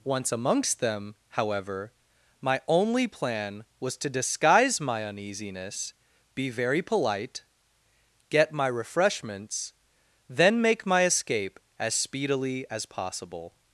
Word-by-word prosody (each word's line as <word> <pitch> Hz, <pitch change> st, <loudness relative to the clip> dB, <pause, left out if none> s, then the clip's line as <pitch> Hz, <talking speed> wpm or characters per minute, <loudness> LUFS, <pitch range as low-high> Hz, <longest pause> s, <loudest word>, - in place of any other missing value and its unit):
Once 130 Hz, -1 st, -1 dB
amongst 135 Hz, -, +1 dB
them, 105 Hz, -1 st, -3 dB
however, 100 Hz, 0 st, -4 dB, 0.5 s
my 130 Hz, 0 st, +1 dB
only 225 Hz, +10 st, +3 dB
plan 105 Hz, -, -5 dB
was 130 Hz, 0 st, -5 dB
to 145 Hz, -, -3 dB
disguise 155 Hz, -, +5 dB
my 115 Hz, -6 st, -3 dB
uneasiness, 100 Hz, -1 st, -8 dB, 0.4 s
be 135 Hz, 0 st, -3 dB
very 125 Hz, 0 st, 0 dB
polite, -, -, -2 dB, 0.9 s
get 155 Hz, 0 st, +5 dB
my 145 Hz, -3 st, 0 dB
refreshments, 120 Hz, -, -1 dB, 0.5 s
then 185 Hz, -, +5 dB
make 225 Hz, -1 st, +3 dB
my 185 Hz, -1 st, +5 dB
escape 175 Hz, -, +1 dB, 0.2 s
as 115 Hz, 0 st, -1 dB
speedily 135 Hz, 0 st, -1 dB
as 110 Hz, 0 st, -5 dB
possible. 90 Hz, -4 st, -9 dB
130 Hz, 115 wpm, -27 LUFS, 105-155 Hz, 0.9 s, disguise